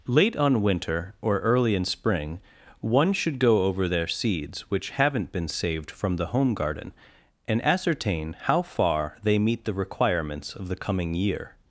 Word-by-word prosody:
Late 190 - +5
on 140 -6 +3
winter 90 -2 -1
or 105 -3 +1
early 115 -1 +3
in 90 -1 -1
spring 90 -3 -2 0.4
one 135 - +3
should 165 -7 -1
go 115 -6 +5
over 95 -1 0
their 85 -2 0
seeds 90 - -2
which 100 -1 -4
haven't 135 -2 +1
been 90 -5 -4
saved 80 0 -3
from 95 -3 -2
the 85 -1 -2
home 125 +2 +1
garden 75 -5 -4 0.5
and 110 +2 0
ascertain 105 - 0
how - - +3
far 75 0 -1
they 105 0 +3
meet 115 +2 0
the 110 - -2
requirements 80 -6 -2
of 95 - -9
the 95 - -3
coming 90 -4 -3
year. 95 +3 -2
100 Hz, 170 wpm, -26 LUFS, 85-115 Hz, 0.5 s, Late